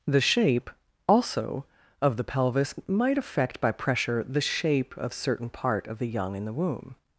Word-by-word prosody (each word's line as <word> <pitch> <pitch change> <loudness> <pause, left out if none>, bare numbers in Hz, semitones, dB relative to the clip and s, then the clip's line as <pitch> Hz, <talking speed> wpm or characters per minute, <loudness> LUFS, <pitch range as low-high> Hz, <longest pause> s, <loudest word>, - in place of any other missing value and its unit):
The 140 -1 +5
shape, 130 - +4 0.4
also, 200 - +3 0.4
of 140 -5 +3
the 125 - -1
pelvis 135 +2 0
might 245 +8 +2
affect 140 - -2
by 120 - +3
pressure 120 -1 0
the 140 +5 -1
shape 140 -3 0
of 125 - -5
certain 120 -3 -3
part 130 +2 -2
of 110 0 -9
the 120 - -3
young 100 -4 -4
in 100 +2 -6
the 110 - -6
womb. 140 -5 -4
130 Hz, 175 wpm, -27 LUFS, 120-150 Hz, 0.4 s, The